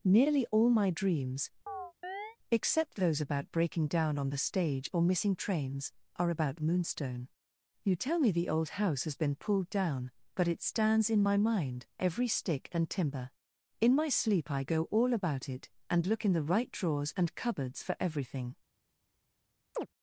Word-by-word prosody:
Nearly 255 +7 +5
all 225 +3 +5
my 210 -4 +4
dreams, 150 -7 -1 1.0
except 310 +7 +2
those 170 -6 +2
about 140 -1 -3
breaking 165 -2 +1
down 155 -2 +1
on 135 -1 -1
the 140 - -4
stage 140 -5 0
or 170 - +2
missing 185 +3 +3
trains, 140 -8 -3 0.2
are 175 0 +1
about 155 -2 -1
Moonstone. 150 -7 -1 0.6
You 190 -4 +2
tell 320 - 0
me 255 - +4
the 170 +1 0
old 160 0 0
house 180 -11 0
has 155 -3 -5
been 145 -3 0
pulled 195 +1 -1
down, 155 - -1 0.3
but 180 -2 +2
it 170 - -1
stands 220 0 +3
in 215 -2 +4
my 200 0 +3
mind, 185 - 0
every 185 +7 0
stick 165 - -1
and 165 -2 0
timber. 140 -8 -3 0.5
In 240 +3 +7
my 310 +3 +3
sleep 200 - +2
I 135 -1 -1
go 160 +3 +1
all 235 +7 +2
about 160 - -1
it, 130 +1 -8 0.2
and 175 0 +2
look 220 +2 0
in 200 - +4
the 160 -3 0
right 225 +7 +2
drawers 150 -5 -1
and 175 -2 0
cupboards 140 - -3
for - - -3
everything. 135 -7 -3
170 Hz, 170 wpm, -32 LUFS, 145-205 Hz, 1.0 s, In